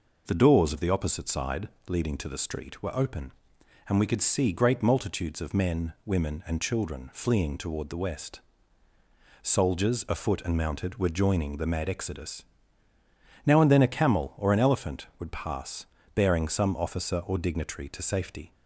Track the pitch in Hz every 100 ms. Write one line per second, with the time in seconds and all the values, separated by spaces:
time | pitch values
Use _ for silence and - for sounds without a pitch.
0 | _ _ - 90 131 127 78 76 87 95
1 | 87 - 73 - 67 71 104 _ - 87
2 | 78 71 76 65 - - 67 - 92 127
3 | 131 78 65 - _ _ _ _ - 101
4 | 104 110 - - 127 87 120 127 110 131
5 | 98 - 82 - 80 98 92 82 82 -
6 | - 92 80 76 - 82 - 117 92 69
7 | 64 - - 113 78 69 87 78 73 82
8 | 92 76 - - _ _ _ _ _ _
9 | _ _ _ - - - 92 87 104 120
10 | - - - 95 85 82 80 73 90 -
11 | 90 82 98 92 73 73 80 80 80 92
12 | - - 73 - - _ _ _ _ _
13 | _ _ _ - 143 151 156 139 127 -
14 | 151 92 67 - 101 104 131 131 - 65
15 | - _ 85 - 82 67 - - - _
16 | _ - 98 85 78 - 101 90 87 92
17 | - 90 85 95 87 82 76 - 71 -
18 | - 98 90 - 78 _